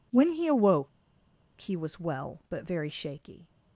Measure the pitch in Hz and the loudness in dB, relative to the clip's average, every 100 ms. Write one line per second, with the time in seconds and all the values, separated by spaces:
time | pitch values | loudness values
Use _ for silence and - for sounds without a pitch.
0 | _ 240 320 320 339 269 202 160 135 _ | _ 4 4 2 0 4 4 4 -2 _
1 | _ _ _ _ _ _ - 180 156 - | _ _ _ _ _ _ -8 -6 -6 -6
2 | 170 135 139 - _ 160 - 175 151 - | -6 -4 -8 -12 _ -10 -4 -4 -4 -6
3 | 156 143 - - 170 _ _ | -10 -10 -16 -20 -20 _ _